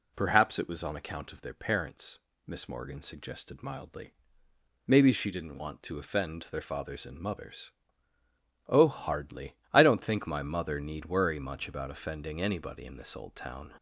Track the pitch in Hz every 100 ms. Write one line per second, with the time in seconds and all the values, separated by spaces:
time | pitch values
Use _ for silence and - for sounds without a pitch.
0 | _ - 95 104 110 - - 82 78 76
1 | - 73 69 71 62 - - 104 78 -
2 | - - _ _ - 85 - 60 65 69
3 | - 73 - - - 69 139 67 78 -
4 | - _ _ _ _ _ _ _ - 135
5 | 135 117 104 90 80 71 76 69 - 73
6 | 71 101 87 80 - - - 71 - 69
7 | - 73 92 - 50 - - _ _ _
8 | _ _ _ _ _ _ - 135 156 -
9 | - 76 69 - 69 _ _ 139 151 110
10 | - 104 - 73 71 85 80 73 73 78
11 | 78 92 90 78 67 69 - 73 67 71
12 | - 78 76 78 101 90 - - 62 64
13 | - - 52 - - 65 76 -